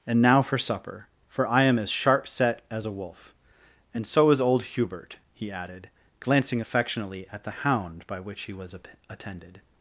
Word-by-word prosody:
"And 115 0 +3
now 125 +3 +7
for 135 +1 -2
supper, 115 -5 -5 0.2
for - - -2
I 130 +3 +5
am 130 -3 +4
as 105 -3 -5
sharp 135 0 +3
set 120 -2 0
as 110 -1 -7
a 110 - -5
wolf; 95 -4 -13 0.6
and 110 -2 -6
so 150 +5 +5
is 140 -3 +4
old 125 -1 +2
Hubert," 95 -10 -6 0.2
he 105 -2 -10
added, 90 0 -11 0.3
glancing 130 -2 +1
affectionately 110 -5 -3
at 105 - -12
the 110 - -8
hound 100 -12 -3
by 100 - -8
which 100 +2 -11
he 105 - -10
was 95 -2 -13 0.3
attended. 90 0 -15
110 Hz, 185 wpm, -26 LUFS, 95-125 Hz, 0.6 s, now